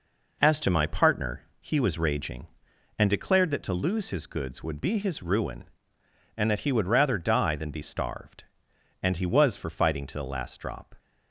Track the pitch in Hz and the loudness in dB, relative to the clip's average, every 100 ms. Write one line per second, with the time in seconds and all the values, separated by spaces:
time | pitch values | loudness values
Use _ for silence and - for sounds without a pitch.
0 | _ _ _ _ 151 156 - 82 76 - | _ _ _ _ 4 4 2 2 2 4
1 | 160 - 64 60 - _ - 151 113 80 | 2 2 -6 -6 -14 _ -4 0 0 2
2 | 80 73 - 62 71 - _ _ _ - | 0 0 -4 -10 -14 -20 _ _ _ 2
3 | 104 98 - 190 175 143 - 90 139 220 | 2 2 2 2 4 0 -2 0 0 -2
4 | - 87 - 82 67 - 78 73 170 214 | -2 -6 -4 -6 -6 -6 -6 -4 -2 -2
5 | 196 - 85 104 80 60 - _ _ _ | -2 -4 0 0 0 -6 -16 _ _ _
6 | _ _ _ - 110 107 143 123 92 120 | _ _ _ -2 0 2 2 0 2 2
7 | 143 104 95 113 92 76 78 73 - - | 2 0 0 2 2 -2 -4 -6 -6 -4
8 | 64 53 - - - _ _ _ _ _ | -4 -6 -14 -20 -20 _ _ _ _ _
9 | 92 87 90 123 143 - 82 - 82 71 | -2 0 2 4 4 0 -8 0 0 0
10 | 69 76 67 67 62 - 67 55 - - | -6 -6 -6 -6 -6 -8 -10 -10 -16 -20
11 | _ _ _ | _ _ _